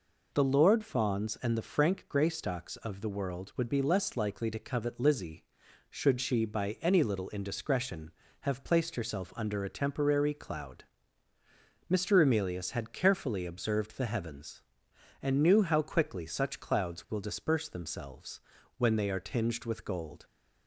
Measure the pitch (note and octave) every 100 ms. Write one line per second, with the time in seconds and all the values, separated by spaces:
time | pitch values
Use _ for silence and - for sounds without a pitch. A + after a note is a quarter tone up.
0 | _ _ _ - C3+ C#3 E3+ A3+ - B2+
1 | G#2+ G2 A2 - A#2+ A2+ - - D3+ F#3+
2 | _ C#3 D#3+ - G#2 F2 - - A2+ G2
3 | G#2 G2 F#2+ F2 F#2+ - A#2+ C#3 C3+ F#3+
4 | - B2+ G#2 - A2+ G#2+ - B2 A#2 -
5 | C#3 C3 E2+ D#2 _ _ - - _ -
6 | C#3+ B2+ - A#2+ A2 G#2+ G2+ A2+ E3+ F#3+
7 | A#2+ F#2+ F#2+ G2+ G2 - - C3 - D#2+
8 | D#2 _ _ _ - C3 - B2+ A#2+ -
9 | A2 G2+ F2+ - G#2+ G#2 G2 - C#3 C#3
10 | D3 C#3+ D3 D3 - D3+ C#3+ C3 - _
11 | _ _ _ _ _ _ _ _ _ F3+
12 | - G3 D3 A2 F#2+ F2+ - A#2+ A2+ -
13 | F#3 G3 C#3 G2+ F2 F2 - G#2+ G#2 -
14 | A#2 A2 E2+ C#2+ - - _ _ _ _
15 | - _ C#3 C3+ D#3 G#3+ E3+ D#3 D3+ E3+
16 | - F#2 E2 - C#3 - - A#2 F2+ E2+
17 | - G#2+ G2+ - - D#3 - F2+ E2 -
18 | C#2+ C2 - - _ - _ _ A#2+ A2
19 | G2+ F#2+ - A#2+ A#2 A2+ A#2 A2 - F#2
20 | D#2+ D2 - _ _ _